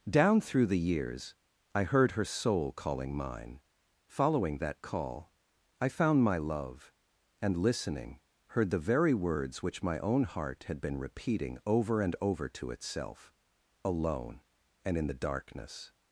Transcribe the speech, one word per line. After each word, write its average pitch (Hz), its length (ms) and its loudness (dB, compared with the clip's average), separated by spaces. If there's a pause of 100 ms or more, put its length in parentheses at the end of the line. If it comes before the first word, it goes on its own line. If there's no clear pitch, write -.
Down 190 320 8
through 127 240 4
the 92 140 2
years 73 560 -2 (400)
I 101 80 2
heard 131 300 4
her 107 120 0
soul 85 460 0
calling 67 440 -4
mine; 62 460 -8 (460)
following 131 500 0
that 73 240 -6
call, 71 500 -6 (480)
I 131 100 0
found 156 340 4
my 101 140 4
love, 73 540 -6 (500)
and 101 140 2
listening, 82 640 -2 (280)
heard 110 240 0
the 92 80 2
very 131 340 2
words 80 500 -2
which 90 200 -4
my 85 180 0
own 123 240 2
heart 76 400 -6
had 76 160 -6
been 71 180 -4
repeating 67 680 -6
over 110 340 2
and 92 220 0
over 85 260 -2
to 65 220 -8
itself, 60 640 -10 (520)
alone 76 560 -2 (440)
and 90 120 0
in 78 120 0
the 71 80 -2
darkness." - 800 -8 (200)